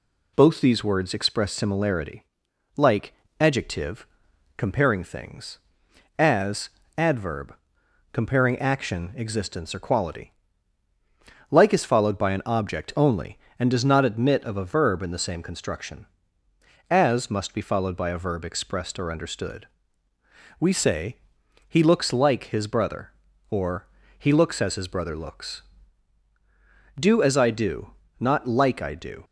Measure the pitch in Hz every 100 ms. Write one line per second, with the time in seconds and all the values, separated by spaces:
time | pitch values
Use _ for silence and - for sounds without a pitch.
0 | _ _ _ - 151 151 135 113 107 95
1 | 95 101 - - 101 - 104 98 104 87
2 | 76 - _ _ _ _ _ - 143 104
3 | - _ _ _ 156 131 - - 76 -
4 | - _ _ _ _ - 107 127 143 98
5 | 82 67 - - - - _ _ _ _
6 | _ - 156 107 98 - - _ _ -
7 | 165 127 95 71 69 - _ _ _ _
8 | _ - 110 131 127 123 135 135 - 92
9 | 90 123 113 107 95 92 80 92 - 120
10 | 85 - - _ _ _ _ _ _ _
11 | _ _ - - _ 147 202 190 - 117
12 | 104 98 98 98 - 113 101 80 - -
13 | 147 101 58 - _ _ 123 123 135 139
14 | 131 110 131 135 120 101 90 156 135 90
15 | 92 87 - 85 85 85 - 85 - 69
16 | - _ _ _ _ _ _ _ _ 180
17 | 147 120 - 101 - - - 101 95 90
18 | 87 87 90 85 82 - - 92 90 -
19 | 87 80 - - - 55 - _ _ _
20 | _ _ _ _ - _ 170 190 135 80
21 | 92 - _ _ _ _ _ 165 160 170
22 | - 123 143 120 - 110 104 117 95 -
23 | - _ _ _ _ 104 90 90 _ _
24 | _ _ 139 151 165 - 98 - 92 92
25 | 85 78 78 - - - _ - - _
26 | _ _ _ _ _ _ _ _ _ -
27 | 175 226 139 135 120 110 104 64 - _
28 | _ _ 120 147 131 117 139 - 73 78
29 | 69 50 -